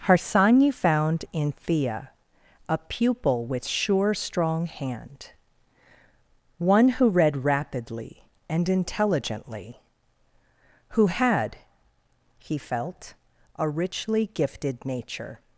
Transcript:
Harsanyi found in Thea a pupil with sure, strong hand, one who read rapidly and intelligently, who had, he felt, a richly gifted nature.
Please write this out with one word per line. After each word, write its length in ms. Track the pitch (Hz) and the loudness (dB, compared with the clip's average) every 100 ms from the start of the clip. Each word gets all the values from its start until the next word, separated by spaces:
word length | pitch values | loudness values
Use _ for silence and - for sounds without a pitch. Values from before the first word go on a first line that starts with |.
| - | 4
Harsanyi 640 | 180 - 202 202 254 285 | 2 4 2 6 6 4
found 540 | - 175 156 156 160 - | 2 2 2 0 -2 -4
in 200 | 160 147 | -4 -4
Thea 580 | - - 160 131 107 135 _ _ _ _ _ - | -4 -2 0 0 -4 -12 _ _ _ _ _ -6
a 80 | 160 | -6
pupil 680 | _ - 240 247 - 120 117 | _ -2 0 2 0 0 -2
with 200 | 127 - | -6 -4
sure, 480 | - - 190 202 | -4 0 2 2
strong 520 | 208 - - 165 160 170 | -2 -4 -2 -2 -2 -4
hand, 640 | - 135 113 117 139 - _ _ _ _ _ _ _ _ _ _ _ _ _ | -6 -8 -8 -12 -20 -20 _ _ _ _ _ _ _ _ _ _ _ _ _
one 320 | 170 202 254 | 4 6 6
who 200 | 240 247 | 4 4
read 360 | 180 156 143 | 6 4 2
rapidly 800 | 135 139 127 127 113 113 113 - _ _ - | 0 0 -2 -8 -6 -10 -10 -16 _ _ -4
and 200 | 160 175 | -2 0
intelligently, 1120 | 185 175 - 214 156 - 107 - 107 92 - _ _ _ _ _ _ _ _ _ _ _ | 0 -2 -2 0 0 -2 -10 -8 -12 -12 -20 _ _ _ _ _ _ _ _ _ _ _
who 160 | - 202 | 2 2
had, 500 | 175 247 175 107 - _ _ _ _ _ _ _ _ | 2 0 2 -2 -8 _ _ _ _ _ _ _ _
he 200 | - 147 | -8 -8
felt, 580 | - 120 143 - - - _ _ _ - | -4 -6 -6 -12 -20 -20 _ _ _ -6
a 120 | 156 | -4
richly 580 | 151 185 - - 220 220 | -2 -4 -4 -2 -2 -2
gifted 520 | - - - 143 123 | -2 -2 -2 -6 -4
nature. 560 | 135 127 - - 113 117 _ | -6 -8 -8 -12 -14 -16 _